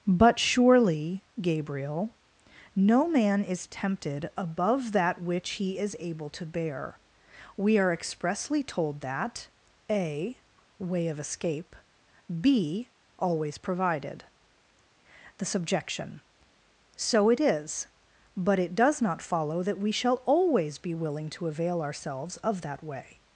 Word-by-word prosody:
But 225 +5 +7
surely, 205 -9 +5 0.2
Gabriel, 155 - -3 0.6
no 225 +10 +6
man 210 -10 +3
is 180 -2 -5
tempted 170 -6 -4
above 195 +7 0
that 180 -2 +2
which 175 +1 -3
he 190 -2 -3
is 205 +2 -3
able 160 -3 -8
to 180 - -9
bear. 160 -4 -6 0.6
We 210 +2 +4
are 185 -3 +4
expressly 195 - -2
told 150 - -3
that 135 - -5 0.4
a 195 - -2 0.4
way 180 -3 -2
of 155 -2 -5
escape 155 +2 -5 0.6
b 215 - +2 0.3
always 155 -5 -1
provided." 175 -7 -2 1.1
THE 195 - -5
SUBJECTION" 175 -3 -3 0.8
So 215 -2 +4
It 240 - +5
is; 155 - +1 0.5
but 195 0 +2
It 180 -1 -1
does 255 +6 +4
not 165 -8 0
follow 165 0 -2
that 200 +2 -2
we 210 +2 0
shall 245 +4 +1
always 255 - +3
be 175 -3 -5
willing 155 -1 -5
to 170 - -8
avail 170 +2 -2
ourselves 145 +2 -6
of 220 -5 -2
that 145 -2 -9
way. 150 -3 -12
180 Hz, 125 wpm, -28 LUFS, 160-210 Hz, 1.1 s, But